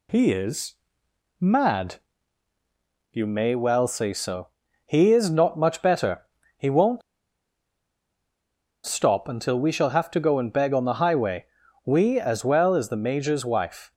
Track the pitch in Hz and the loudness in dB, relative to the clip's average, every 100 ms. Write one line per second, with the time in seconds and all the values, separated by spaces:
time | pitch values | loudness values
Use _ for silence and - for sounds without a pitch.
0 | _ 226 226 95 98 - - _ _ _ | _ 2 2 2 -4 -6 -10 _ _ _
1 | _ _ _ _ 180 254 254 101 92 - | _ _ _ _ 0 2 2 -2 -6 -12
2 | _ _ _ _ _ _ _ _ _ _ | _ _ _ _ _ _ _ _ _ _
3 | _ 117 107 104 113 123 120 120 123 - | _ -6 -4 0 0 0 0 0 0 -2
4 | 107 98 - 90 90 _ _ _ _ 151 | -4 -4 -6 -8 -10 _ _ _ _ 2
5 | 196 233 202 160 170 160 160 - 180 170 | 4 4 2 2 2 2 -2 0 0 2
6 | 107 90 _ _ _ _ 139 139 208 240 | 0 -4 _ _ _ _ 0 2 2 0
7 | _ _ _ _ _ _ _ _ _ _ | _ _ _ _ _ _ _ _ _ _
8 | _ _ _ _ _ _ _ _ - - | _ _ _ _ _ _ _ _ -10 0
9 | 139 98 - 117 131 123 151 156 143 147 | 2 2 -2 -6 -2 0 0 0 0 0
10 | 165 170 156 139 120 143 139 135 123 117 | -2 -2 0 0 0 -2 0 0 -2 0
11 | 170 156 107 90 _ _ _ _ - 147 | 0 0 -2 -4 _ _ _ _ 0 2
12 | 214 254 131 113 127 147 185 180 113 110 | 2 0 -2 -2 0 2 2 0 -2 -4
13 | 110 143 143 147 120 110 87 - - | -2 -2 -2 -2 -2 -2 -2 -8 -20